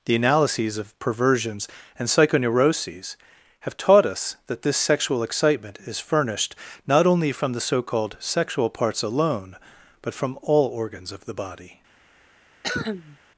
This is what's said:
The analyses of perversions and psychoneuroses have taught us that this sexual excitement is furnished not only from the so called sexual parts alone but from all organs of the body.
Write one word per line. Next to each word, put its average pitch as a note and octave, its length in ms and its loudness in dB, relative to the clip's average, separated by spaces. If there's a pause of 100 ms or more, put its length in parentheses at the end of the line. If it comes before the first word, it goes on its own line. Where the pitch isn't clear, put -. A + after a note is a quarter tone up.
The A#2 100 2
analyses A#2+ 600 2
of G#2 220 -10
perversions A#2 680 0 (300)
and B2 100 -4
psychoneuroses B2+ 1080 2 (460)
have - 160 -8
taught G3 280 6
us - 300 -6 (120)
that A#2 160 -6
this D3 140 0
sexual C#3+ 440 0
excitement A2+ 640 -2
is A2 140 -8
furnished B2+ 560 -2 (320)
not D3+ 180 4
only E3+ 260 2
from C3 220 -2
the A#2+ 80 -4
so B2+ 200 0
called A2 380 -4
sexual C#3 500 -2
parts - 340 -2
alone A2 520 -2 (460)
but A#2+ 140 -8
from C3 260 -6
all D3+ 260 4
organs A2 440 -8
of G2 140 -14
the A2+ 80 -10
body. F#2 440 -12 (1600)